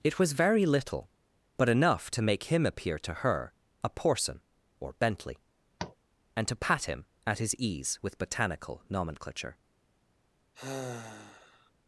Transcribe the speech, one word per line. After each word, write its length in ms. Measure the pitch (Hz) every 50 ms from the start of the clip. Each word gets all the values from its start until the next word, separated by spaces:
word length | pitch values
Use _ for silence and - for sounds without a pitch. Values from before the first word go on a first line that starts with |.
| -
It 140 | 156 -
was 160 | - 185 160 143
very 320 | 135 170 196 226 214 196
little, 460 | 160 143 143 - - - 69 - - _ _ _ _ _ _ _ _ _
but 120 | - 123 120
enough 400 | 117 123 156 175 117 85 - -
to 120 | - - 110
make 220 | 107 104 - -
him 200 | - 160 170 156
appear 320 | 98 - - - 90 78 78
to 140 | - - 82
her 400 | - - 131 95 69 62 - _ _ _ _ _ _ -
a 60 | -
Porson 520 | - - - 170 131 - - - 69 - _ _ _ _ _ _ _ _
or 160 | - 67 -
Bentley, 400 | _ 117 113 101 - - - 60 - _ _ _ _ _ _ _ _ - - - _ _ _ _ _ _ _ _
and 140 | 110 110 -
to 80 | 120
pat 280 | - - - 170 143 -
him 200 | - 71 60 - _ _ _ _
at 140 | 113 107 -
his 160 | 113 107 - -
ease 420 | 127 107 87 69 - - - -
with 160 | - 98 - _
botanical 640 | 92 - - - 113 98 80 - - - - - _ _
nomenclature. 680 | 98 95 90 80 76 - - - - - - 62 - _ _ _ _ _ _ _ _ _ _ _ _ _ _ _ _ _ _ _ _ - - 135 135 135 131 127 120 117 113 110 107 107 104 107 - - - - _ _ _ _ _ _ _